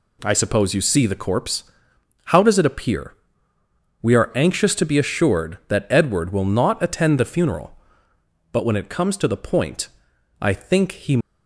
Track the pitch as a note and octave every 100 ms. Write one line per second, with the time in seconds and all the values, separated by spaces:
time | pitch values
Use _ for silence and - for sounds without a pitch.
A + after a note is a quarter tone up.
0 | _ _ G#2 G#2+ G#2+ A2+ G2 G2 - C#3+
1 | A2+ F#2+ - G2 - - - _ _ _
2 | _ _ - E3+ A3 G3 D3 - - E2
3 | - _ _ _ _ _ _ _ _ _
4 | A2+ A#2+ - A#2+ E3+ - G3+ - D#3+ C#3+
5 | C3+ - E3 F2 D#2+ - _ G#2 - C3+
6 | D3+ F#2+ E2+ G2 F#2+ G#2+ D#3 A#3 E3+ -
7 | D#3+ C#3+ A#2 - E3+ E2 A#1 - _ _
8 | _ _ _ _ _ A#2+ G#2 G#2 F2 -
9 | F3+ G3 C#3 G#2+ - F3 D#2+ - - _
10 | _ _ _ _ G#2 - - F#3+ F#3 -
11 | - C3 - _